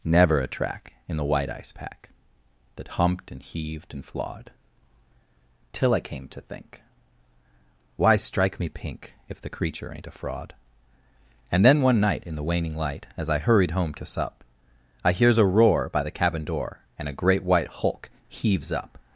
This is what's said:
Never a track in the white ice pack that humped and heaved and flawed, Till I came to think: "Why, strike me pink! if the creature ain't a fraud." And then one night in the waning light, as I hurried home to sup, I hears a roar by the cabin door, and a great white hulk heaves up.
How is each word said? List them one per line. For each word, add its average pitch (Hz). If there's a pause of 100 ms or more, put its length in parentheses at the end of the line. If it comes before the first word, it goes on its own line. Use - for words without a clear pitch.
Never 82
a 64
track - (140)
in 80
the 76
white 71
ice -
pack - (680)
that -
humped 87
and 67
heaved 78
and 69
flawed, - (1200)
Till 127
I 95
came 67
to -
think: - (1160)
"Why, 110
strike -
me 87
pink! - (160)
if -
the -
creature -
ain't -
a -
fraud." 69 (960)
And 92
then 143
one 127
night 101
in 82
the 76
waning 82
light, 76
as 78
I 76
hurried 90
home 85
to -
sup, - (600)
I -
hears 113
a 110
roar 92
by 76
the 73
cabin 82
door, 76 (180)
and 76
a 71
great 92
white 90
hulk - (180)
heaves 82
up. - (180)